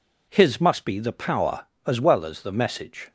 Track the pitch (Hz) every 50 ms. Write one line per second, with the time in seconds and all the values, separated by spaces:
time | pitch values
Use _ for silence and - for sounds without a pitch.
0 | _ _ _ _ _ _ - - 190 143 110 - 170 175 - - _ - 95 101
1 | 113 117 - - - - 156 110 85 69 - - - _ _ _ _ - 127 117
2 | 127 170 147 101 80 80 78 - - 101 95 113 120 117 - - - - - -
3 | - -